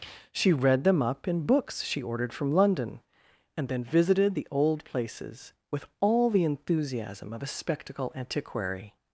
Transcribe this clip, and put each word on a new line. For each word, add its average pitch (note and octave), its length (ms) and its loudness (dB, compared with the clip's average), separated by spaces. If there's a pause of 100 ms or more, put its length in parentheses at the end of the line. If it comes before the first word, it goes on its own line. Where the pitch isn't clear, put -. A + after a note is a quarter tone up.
(300)
She - 220 2
read C3 300 4
them F3+ 180 4
up B2 260 -2
in E3+ 180 -2
books - 380 0
she - 180 -4
ordered A#2 320 -4
from C#3 180 -2
London, D3 500 2 (560)
and C#3 100 -4
then B2 160 -2
visited F3+ 520 2
the - 160 -4
old D3+ 340 0
places A#2 720 -8 (180)
with C#3+ 140 -6 (140)
all A#3 300 4
the G3 140 4
enthusiasm C3 880 -2
of A#2 80 -8
a C#3 60 -8
spectacle - 680 -6
antiquary. G2+ 800 -6 (180)